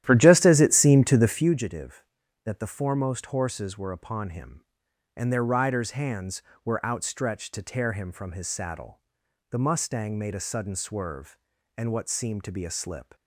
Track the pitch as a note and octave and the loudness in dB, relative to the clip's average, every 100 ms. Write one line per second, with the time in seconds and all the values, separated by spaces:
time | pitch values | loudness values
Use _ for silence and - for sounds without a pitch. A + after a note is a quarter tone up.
0 | - B2 D#3 F3 F#3 D3+ D3+ - D3 C#3 | 6 8 10 10 8 8 6 6 8 8
1 | B2+ B2+ A2+ - E3 D#3 G#2+ E2 C2+ - | 8 6 4 2 0 0 -4 -8 -12 -18
2 | _ _ _ _ A2 G#2 G#2+ - C#3 C#3 | _ _ _ _ -10 -8 -10 -6 -4 -2
3 | C3 B2+ - C3 B2+ - G2+ G2 F#2+ F2+ | -2 -4 -6 -4 -2 -4 -10 -8 -10 -10
4 | - A2 G2 D#2+ B1 D#2 _ _ _ _ | -8 -8 -8 -10 -16 -20 _ _ _ _
5 | _ - A#2+ B2 A#2+ B2 C3+ B2 A2+ C3 | _ -6 -2 0 0 0 0 -2 -4 -6
6 | C#3+ G#2 F#2 - _ _ - A2+ A#2 A#2+ | -6 -6 -8 -12 _ _ -6 -4 -4 -6
7 | - - B2+ G#2+ - - - B2+ A#2 G#2 | -8 -6 -6 -6 -10 -12 -10 -4 -4 -4
8 | F#2 - F#2+ E2+ E2+ - F2 E2 A#1+ - | -10 -10 -12 -10 -10 -8 -8 -10 -14 -20
9 | _ _ _ _ _ A#2+ C#3 E3 - B2 | _ _ _ _ _ -2 -2 -2 -4 -6
10 | G#2+ G#2+ G#2 F#2+ - A#2 G2 F#2+ - G#2+ | -6 -6 -6 -8 -8 -8 -6 -8 -8 -8
11 | F2 C#2 D#2+ _ _ _ _ - A#2 A2+ | -8 -10 -16 _ _ _ _ -8 -4 -4
12 | - - A#2+ G#2 G2 F#2+ E2+ - - D#2+ | -6 -6 -6 -6 -8 -8 -8 -8 -8 -12
13 | - _ | -14 _